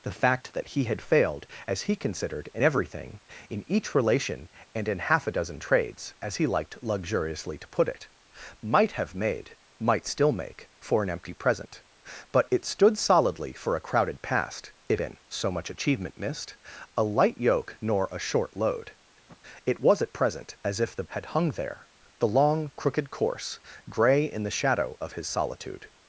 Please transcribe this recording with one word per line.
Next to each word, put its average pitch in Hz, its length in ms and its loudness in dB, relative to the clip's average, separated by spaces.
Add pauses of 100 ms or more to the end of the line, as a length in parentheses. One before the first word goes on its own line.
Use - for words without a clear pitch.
The - 160 -6
fact 127 340 2
that - 160 -6
he 139 160 0
had 113 140 -2
failed, 92 460 2 (220)
as 101 160 -2
he 208 120 0
considered, 82 600 -4
in 110 80 0
everything, 104 580 0 (300)
in 104 200 -8
each - 240 0
relation 110 540 2 (260)
and 107 140 -2
in 98 100 0
half 156 300 2
a 104 40 -2
dozen 82 280 -4
trades, 76 640 0
as 104 160 -6
he 160 80 2
liked 85 360 -2
luxuriously 90 760 -2
to - 100 -16
put - 220 0
it, - 180 -12 (540)
might 147 300 2
have 92 220 -6
made, 92 440 -4 (200)
might 110 280 0
still 143 260 2
make, - 380 -8 (100)
for 107 240 2
an 95 60 -2
empty 87 240 -6
present; - 500 -2 (480)
but 127 180 6
it 123 140 2
stood 214 340 4
solidly 87 540 2
for - 240 -2
a 80 60 -2
crowded 92 400 0
past. - 500 -4 (160)
It 104 120 0
been, 82 220 -6 (100)
so - 220 -4
much 87 180 -4
achievement 98 480 -2
missed, - 400 -8 (400)
a 113 60 2
light 117 340 4
yoke 117 420 2
nor 104 320 0
a 90 80 -8
short - 380 -2
load. - 400 -2 (720)
It 123 120 0
was 165 220 6
at - 160 -4
present 85 480 -2
as 101 160 -2
if 113 140 -2
the 90 140 -4
had - 160 -8
hung 160 260 0
there, - 360 -8 (300)
the 120 80 2
long 147 500 2
crooked 143 360 0
course, - 480 -2 (280)
grey 127 360 4
in 107 180 -4
the 104 80 -2
shadow 98 500 0
of 82 120 -8
his 85 160 -6
solitude. 64 640 -4 (160)